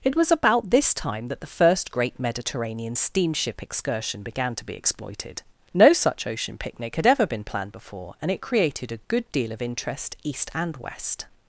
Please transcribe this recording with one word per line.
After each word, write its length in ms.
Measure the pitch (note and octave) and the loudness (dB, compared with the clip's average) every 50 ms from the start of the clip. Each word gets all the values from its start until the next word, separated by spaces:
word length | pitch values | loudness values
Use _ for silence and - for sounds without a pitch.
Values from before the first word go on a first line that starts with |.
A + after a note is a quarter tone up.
| - | 0
It 120 | C4+ C4+ | 2 2
was 160 | D#4+ E4 - | 2 4 4
about 400 | F4 D#4 - A#3 A3 A#3+ - F#3 | 2 4 4 4 4 4 2 4
this 240 | G#3+ C#4 - - - | 4 4 4 2 -2
time 320 | - - C#3+ G#2 A2 A#2 | -2 -2 -2 -4 -4 -4
that 140 | B2 C3+ - | -6 -6 -8
the 120 | - - - | -8 -14 2
first 380 | - F3 E3 F#3+ F#3 - - | 6 6 6 6 4 -2 -4
great 280 | - B2 A#2+ B2+ - - | 0 0 0 0 0 -2
Mediterranean 760 | C3 A#2+ A2+ - A#2+ - - B2+ A#2 A2+ A2+ A2+ A#2 A2+ A#2 | -2 -2 -2 -2 -6 -4 -4 -4 -4 -4 -4 -6 -6 -4 -4
steamship 680 | - - - - F#3+ F3+ D#3+ D#3 - - A#2+ - - | -4 -4 0 2 2 2 2 2 0 -2 -4 -4 -6
excursion 600 | G2+ - - - - C#3+ A#2+ A2 A2 - - G#2 | -10 -8 -8 -6 -4 -2 -4 -2 -4 -6 -6 -6
began 340 | G2+ A2+ A2 C3+ B2+ B2+ A#2 | -8 -8 -4 -2 -2 -2 -4
to 80 | - A2 | -6 -8
be 100 | G#2+ G2+ | -8 -10
exploited. 680 | G2 - - - - G#2+ G2 G2+ - - - - - - - _ _ _ _ - | -4 -4 -4 -4 -4 -10 -10 -10 -10 -12 -10 -12 -12 -14 -14 _ _ _ _ 6
No 180 | F3 G#3 C#4+ | 8 10 10
such 340 | E4+ - - C#3+ - - - | 8 6 2 0 0 0 -6
ocean 300 | A#2 A2+ A2+ - - A2+ | -6 -4 -4 -6 -8 -8
picnic 400 | G#2+ - - - - A#2+ A#2 - | -8 -8 -10 -8 -8 -8 -4 -2
had 100 | - D#3 | 2 4
ever 200 | A#3 C#4 C4+ A3 | 4 6 6 2
been 180 | - A#2+ G#2+ G#2 | 0 0 -6 -6
planned 280 | - - G2+ G2 G#2 | -6 -4 -4 -4 -6
before, 420 | - G2+ - - G#2 F#2+ F2+ F2 - _ | -10 -16 -14 -12 -10 -10 -10 -10 -10 _
and 80 | - E3 | -2 -2
it 100 | F#3+ - | -2 -2
created 520 | - - B3 A3+ F3+ D3+ - - B2+ A#2 | -4 0 2 4 4 2 0 -4 -8 -8
a 80 | A#2 A2 - _ | -8 -10 -4 _
good 220 | A#3 A#3+ A#3 _ | -2 -2 -2 _
deal 220 | - D3 A#2 A2 | 0 0 0 0
of 100 | A2+ A2 | -2 -4
interest 540 | B2 A#2+ A#2+ - - - B2 - - - - - - | -4 -4 -4 -4 -4 -6 -6 -6 -8 -10 -12 -6 -6
East 260 | D3+ C3+ - - - - | -6 -6 -6 -8 -6 -4
and 220 | E3 F3 E3+ D3+ C3 | -4 -4 -4 -4 -6
West. 480 | - - - - - - - - - - - _ _ | -8 -10 -10 -8 -8 -8 -8 -8 -10 -18 -18 _ _